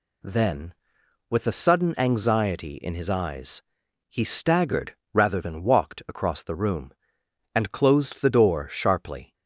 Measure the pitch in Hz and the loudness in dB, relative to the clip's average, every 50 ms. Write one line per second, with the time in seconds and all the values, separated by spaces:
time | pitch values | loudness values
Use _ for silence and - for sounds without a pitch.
0 | _ _ _ _ - 95 92 117 113 101 78 73 78 85 - _ _ _ _ _ | _ _ _ _ -14 -4 -2 0 0 0 -2 -4 -10 -14 -16 _ _ _ _ _
1 | _ _ _ _ _ _ 117 117 - - - - - 170 175 170 180 170 156 - | _ _ _ _ _ _ -4 -2 0 0 0 2 4 4 4 4 2 -2 0 0
2 | 131 127 123 107 98 117 110 110 107 101 87 - - 76 71 - - 87 85 85 | 0 2 2 2 2 2 2 2 2 0 -2 -4 -8 -12 -12 -8 -8 -6 -6 -4
3 | 82 95 98 92 90 78 71 67 65 - - - _ _ _ _ _ _ _ _ | -2 -2 -2 -2 -2 -6 -6 -6 -6 -6 -6 -6 _ _ _ _ _ _ _ _
4 | _ _ - - 113 - - - - 165 165 180 175 131 95 71 - - - _ | _ _ -4 -2 0 2 0 2 2 2 2 2 2 0 -2 -4 -4 -6 -16 _
5 | _ _ _ 104 104 104 90 92 80 87 78 80 87 110 131 110 78 _ - - | _ _ _ 4 4 4 2 -2 -4 -4 -8 -4 0 2 2 2 2 _ -12 -16
6 | - - - - - 87 82 - - - 82 80 104 104 92 76 67 67 _ _ | -14 -14 -8 -2 -2 -2 -2 -2 -6 -6 -4 -2 -2 -2 -2 -2 -6 -12 _ _
7 | _ _ _ _ _ _ _ _ _ _ _ 113 107 - - - 143 135 139 147 | _ _ _ _ _ _ _ _ _ _ _ -4 -4 -4 -4 0 4 4 4 4
8 | 143 - - - - 135 110 120 110 98 85 73 73 71 - - - 101 95 87 | 2 -2 -4 0 0 2 6 6 6 6 4 -2 -6 -8 -8 -2 0 0 0 0
9 | _ - 71 65 - _ _ _ _ | _ -10 -12 -12 -12 _ _ _ _